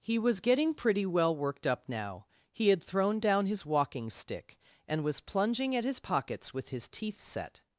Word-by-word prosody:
He 230 0 +1
was 230 -2 +2
getting 275 - +4
pretty 210 -8 +2
well 170 -3 +3
worked 140 0 -3
up 125 -2 0
now. 105 -7 -6 0.3
He 220 -2 +3
had 195 -4 +5
thrown 195 +3 +1
down 200 -2 +4
his 195 -2 -2
walking 145 -6 0
stick 105 - -10 0.3
and 155 0 -1
was 150 -1 -2
plunging 235 +6 +1
at 240 -1 +1
his 270 -1 -1
pockets 135 - -3
with 130 - -6
his 125 -3 -6
teeth 215 -2 -7
set. - - -9
195 Hz, 195 wpm, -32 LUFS, 145-225 Hz, 0.3 s, had